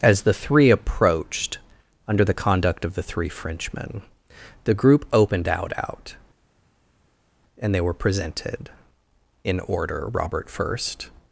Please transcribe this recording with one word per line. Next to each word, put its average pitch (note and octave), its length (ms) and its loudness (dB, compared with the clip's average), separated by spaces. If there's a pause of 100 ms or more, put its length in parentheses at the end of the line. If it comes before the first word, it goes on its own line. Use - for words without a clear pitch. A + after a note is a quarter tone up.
As G2+ 200 4
the G#2 100 4
three C#3+ 380 6
approached - 880 0 (480)
under G#2 180 4
the F#2+ 80 0
conduct F#2 500 0
of E2 120 -6
the E2+ 80 -4
three E2+ 260 -6
Frenchmen - 720 -10 (640)
the A2+ 100 2
group C3+ 400 6
opened G2+ 340 2
out E2+ 300 -2
out, - 380 -10 (1500)
and G#2 140 0
they F2+ 60 2
were E2+ 140 -2
presented - 760 -6 (760)
in F#2 160 -2
order, E2 500 -4
Robert E2 380 -2
first. - 600 -6 (240)